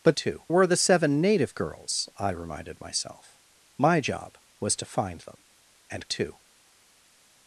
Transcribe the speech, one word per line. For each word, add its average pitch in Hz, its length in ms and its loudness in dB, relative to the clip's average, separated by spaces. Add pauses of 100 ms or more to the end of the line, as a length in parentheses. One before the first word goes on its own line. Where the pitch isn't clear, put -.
But 165 120 6
too - 320 -6
were 185 200 4
the 170 100 2
seven 156 440 4
native 185 340 2
girls, - 600 -6
I 98 140 -2
reminded 82 500 -10
myself. - 580 -10 (400)
My 156 220 4
job 87 360 -6 (220)
was 104 180 0
to - 80 -8
find 90 360 -4
them, - 220 -20 (480)
and 95 180 -12
too. - 280 -4 (1120)